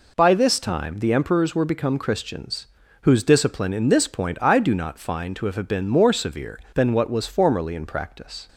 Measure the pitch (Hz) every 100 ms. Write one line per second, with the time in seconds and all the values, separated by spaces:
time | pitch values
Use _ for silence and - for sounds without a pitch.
0 | _ - 170 190 254 - 101 82 76 98
1 | 113 120 147 175 160 160 156 151 139 139
2 | - 107 - - - - - _ _ _
3 | - 120 - 147 139 - 95 101 120 285
4 | - - 90 85 127 233 190 95 80 -
5 | - 82 87 95 104 95 92 98 98 139
6 | 226 - 85 73 58 55 - - 123 117
7 | 113 113 - - 180 104 80 82 78 73
8 | 76 - - - -